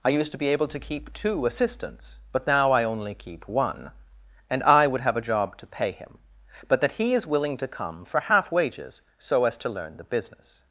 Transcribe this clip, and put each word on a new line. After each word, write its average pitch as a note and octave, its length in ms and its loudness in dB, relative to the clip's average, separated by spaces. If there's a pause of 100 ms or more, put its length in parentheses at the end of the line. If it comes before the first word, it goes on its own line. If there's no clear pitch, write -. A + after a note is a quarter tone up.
I B2+ 60 4
used D3+ 220 2
to - 60 -8
be D3 100 -2
able D3 200 2
to D3 120 -8
keep - 340 -8
two G3 320 -2
assistants, - 760 -4 (100)
but C3 160 -2
now C#3 240 4
I B2 120 6
only A2 300 -4
keep - 340 -14
one; G2+ 440 -2 (580)
and C3 140 -2
I D3 240 8
would C3 140 -2
have B2 140 2
a A2+ 120 -2
job G#2 300 0
to - 100 -20
pay G#2+ 240 -2
him - 260 -16 (500)
but B2+ 120 4
that C#3 140 2
he A#3+ 220 0
is A3+ 100 0
willing D3 320 0
to C3+ 100 -4
come F2 380 -8
for - 140 0
half G3+ 320 2
wages D#3+ 500 -2 (160)
so B2+ 280 2
as A2+ 120 0
to - 100 -8
learn E2 300 -8
the E2 60 -16
business." - 560 -8 (100)